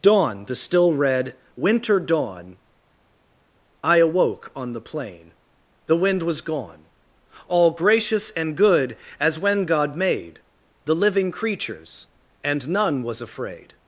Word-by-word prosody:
Dawn, 160 - +4
the 125 - -6
still 175 +4 +4
red 130 -3 0 0.2
winter 210 - +2
dawn; 95 - -3 1.2
I 170 0 +5
awoke 165 +2 +2
on 125 -2 -7
the 115 -1 -9
plain; 100 - -11 0.5
the 160 - +3
wind 190 0 +1
was 165 -2 -1
gone; 110 - -8 0.6
All 175 -1 +5
gracious 215 +5 +3
and 160 -1 -4
good 185 -10 +4 0.2
as 160 0 +2
when 200 +1 +1
God 150 -3 0
made 125 - -2 0.5
The 155 +1 +2
living 195 0 +2
creatures, 180 - -5 0.3
and 145 -1 -2
none 175 -9 0
was 120 0 -4
afraid. 120 - -11
160 Hz, 130 wpm, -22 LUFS, 130-190 Hz, 1.2 s, I